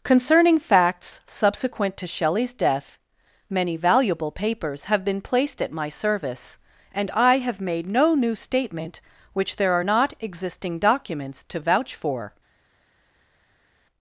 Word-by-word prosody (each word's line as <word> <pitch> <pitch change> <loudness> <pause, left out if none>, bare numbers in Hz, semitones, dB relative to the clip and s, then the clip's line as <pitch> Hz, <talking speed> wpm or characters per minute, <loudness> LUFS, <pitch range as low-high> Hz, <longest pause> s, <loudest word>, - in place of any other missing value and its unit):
Concerning 320 +6 +6
facts 180 - +2
subsequent 205 -1 -1
to 180 - -7
Shelley's 185 +9 -1
death, 140 - -1 0.5
many 180 -3 -1
valuable 175 - +2
papers 185 -9 -4
have 205 -1 +1
been 195 0 -1
placed 255 +7 -1
at - - -4
my 155 -2 -4
service, 150 - -4 0.4
and 200 0 -3
I 250 +3 +5
have 245 -6 -4
made 170 -3 -4
no 275 - +4
new 235 -6 +1
statement 195 -9 -4 0.3
which 195 0 -1
there 190 -3 +2
are 175 0 +2
not 225 +10 +2
existing 180 -4 -7
documents 165 - -1
to 170 - -7
vouch 180 - +1
for. 125 -9 -6
195 Hz, 135 wpm, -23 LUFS, 165-240 Hz, 0.5 s, Concerning